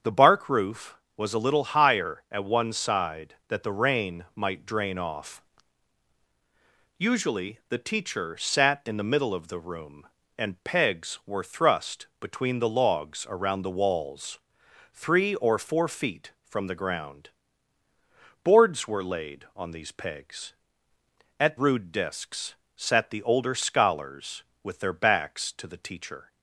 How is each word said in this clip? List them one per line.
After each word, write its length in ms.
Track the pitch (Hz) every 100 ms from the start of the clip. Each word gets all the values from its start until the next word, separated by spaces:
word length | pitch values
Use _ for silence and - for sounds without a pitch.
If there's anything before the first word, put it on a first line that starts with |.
The 80 | -
bark 380 | 107 143 196 -
roof 480 | 123 98 113 - - _
was 200 | - 107
a 40 | 110
little 360 | 120 147 135
higher 480 | 151 143 110 82 76 _
at 120 | 104
one 300 | 98 117 117
side 640 | 107 - 101 85 80 78 - _
that 120 | 107
the 100 | 110
rain 540 | 101 131 127 98 85 90
might 300 | - 98 90
drain 320 | - 110 101 92
off. 460 | 87 76 - - _ _ _ _ _ _ _ _ _ _ _ _ _ _ _ _
Usually 640 | 202 240 170 104 95 110 _
the 80 | 123
teacher 580 | - 220 - 107 82
sat 460 | 82 - - 139 143 -
in 100 | 107
the 60 |
middle 320 | 104 143 131
of 140 | 92 80
the 100 | 90
room, 480 | 82 82 76 71 - _ _ -
and 240 | 107 87
pegs 560 | - 180 131 82 - - -
were 160 | 98
thrust 640 | - - 160 87 - - - _
between 380 | - - 127 123
the 120 | 117
logs 580 | 117 120 80 76 - -
around 320 | 92 98 95
the 160 | 92 92
walls, 640 | 98 87 71 69 - - _ _ _ - -
three 440 | - - 180 196
or 240 | 202 117 107
four 280 | - 160 165
feet 440 | - 135 82 - _ _
from 180 | 107
the 160 | 95 90
ground; 480 | 95 85 73 71 - _ _ _ _ _ _ _ _ _ - _
boards 440 | 170 220 226 139 -
were 160 | 104
laid 420 | 92 87 76 67 -
on 140 | 95 85
these 220 | 82 78
pegs; 640 | - 92 73 - - - _ _ _ _ _ _ _ _ _
at 200 | 151 156
rude 340 | 143 127 90
desks 640 | 98 80 - - - - - _ -
sat 340 | - 117 -
the 140 | 107
older 320 | 117 123 127 127
scholars 880 | - 127 101 78 69 69 - - _ _
with 160 | 101 -
their 140 | 98
backs 580 | 82 110 95 76 - -
to 160 | - 85
the 120 | 82
teacher. 520 | - 87 - 69 - _